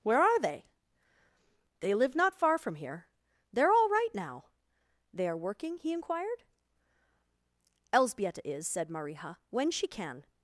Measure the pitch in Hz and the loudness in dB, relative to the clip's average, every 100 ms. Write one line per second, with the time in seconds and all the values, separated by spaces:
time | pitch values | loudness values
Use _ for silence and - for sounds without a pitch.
0 | 208 247 381 466 196 143 _ _ _ _ | 4 4 6 4 0 -4 _ _ _ _
1 | _ _ _ _ _ _ _ _ 185 220 | _ _ _ _ _ _ _ _ -2 2
2 | 262 302 370 - 330 320 226 151 135 165 | 2 4 2 4 2 2 -2 -6 -8 -10
3 | _ _ _ _ _ 220 311 453 440 415 | _ _ _ _ _ 2 4 6 4 2
4 | 466 202 156 123 _ _ _ _ _ _ | 0 -4 -8 -10 _ _ _ _ _ _
5 | _ 165 180 165 175 208 320 339 320 339 | _ -4 -2 -2 -4 -6 -8 -6 -4 -4
6 | 330 339 403 480 _ _ _ _ _ _ | -4 -4 -4 -6 _ _ _ _ _ _
7 | _ _ _ _ _ _ _ _ _ 247 | _ _ _ _ _ _ _ _ _ 4
8 | 254 - 190 - - 143 165 180 160 160 | 4 0 -6 -6 -8 -6 -6 -4 -4 -6
9 | 147 151 160 180 _ 233 302 - - - | -8 -10 -12 -14 _ -2 -2 -2 -6 -6
10 | 165 127 _ _ | -8 -10 _ _